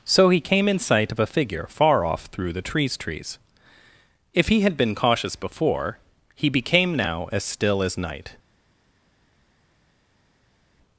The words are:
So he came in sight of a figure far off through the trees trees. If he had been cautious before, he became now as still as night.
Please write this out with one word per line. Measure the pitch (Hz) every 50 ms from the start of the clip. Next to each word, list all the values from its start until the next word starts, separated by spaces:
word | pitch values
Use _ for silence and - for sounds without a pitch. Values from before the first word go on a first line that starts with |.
| _
So | - - - 190 185
he | 185 180
came | - - 190 196 202
in | 202 196 180
sight | - - 120 107 107 -
of | 113 113
a | 110
figure | - - 165 143 104 90 80 - -
far | - - 151 156 143 110 85
off | 82 - - -
through | - - - 92 87 82
the | 90
trees | - - - 156 143 127 -
trees. | - - - 80 - - - - - _ _ _ _ _ _ - - _ _ _ _ _ _ _ _ _ _ _
If | 180 170
he | - 220 220
had | 196 202 170
been | 135 123 110 104
cautious | - - 123 117 - - 123 -
before, | - - 92 - - 160 143 82 69 71 90 - _ _ _ _ _ _ _ _
he | - - 143
became | 131 135 - - 165 180 185 180 170
now | 127 98 85 82 85 90 87
as | 107 101 -
still | - - _ 110 104 101 98 95
as | 92 -
night. | - 90 82 76 73 - - - - _ _ _ _ _ _ _ _ _ _ _ _ _ _ _ _ _ _ _ _ _ _ _ _ _ _ _ _ _ _ _ _ _ _ _ _ _ _ _ _ _ _ _ _ _ _ _ _ _ _ _